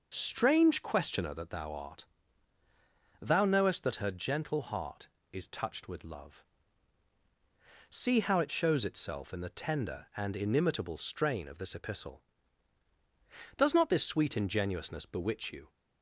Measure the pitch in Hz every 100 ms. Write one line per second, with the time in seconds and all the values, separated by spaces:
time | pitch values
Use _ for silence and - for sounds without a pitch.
0 | _ - - - 247 320 330 - - 202
1 | - - 80 71 85 85 78 73 71 -
2 | - _ _ _ _ _ _ _ _ _
3 | _ _ 110 170 202 196 196 180 127 -
4 | 101 92 - 147 156 151 - 101 73 -
5 | - _ _ 95 - - 113 - - 85
6 | 82 76 71 - _ _ _ _ _ _
7 | _ _ _ _ _ _ - - - -
8 | 240 247 196 190 156 - 165 151 104 -
9 | - 71 69 87 87 - - 156 98 71
10 | - - 101 98 104 127 170 - 87 78
11 | - - 151 117 71 73 95 - - 101
12 | 80 - _ _ _ _ _ _ _ _
13 | _ _ _ - - - 285 339 320 170
14 | - 156 151 113 98 107 101 90 - 78
15 | - 95 87 - - 71 76 _ _ _